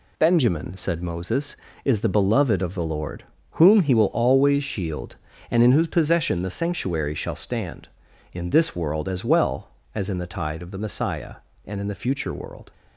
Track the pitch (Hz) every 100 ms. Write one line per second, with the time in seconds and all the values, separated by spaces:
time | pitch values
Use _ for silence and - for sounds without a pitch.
0 | _ _ 156 180 123 80 80 92 - 82
1 | 87 85 87 123 143 - - - - 107
2 | 104 101 98 117 139 95 90 92 82 76
3 | 73 - - _ _ - 175 220 143 113
4 | 104 117 120 135 143 143 139 - 82 73
5 | 60 - - - - 117 120 139 165 175
6 | 151 170 - 87 92 - 170 170 98 82
7 | 73 78 85 80 - 120 92 - - _
8 | _ _ _ 90 87 147 160 87 78 78
9 | 80 92 113 165 90 67 - _ _ 110
10 | 98 92 87 - 78 80 87 98 104 -
11 | 110 78 53 - _ _ - 98 101 98
12 | 120 139 92 78 - - - _ _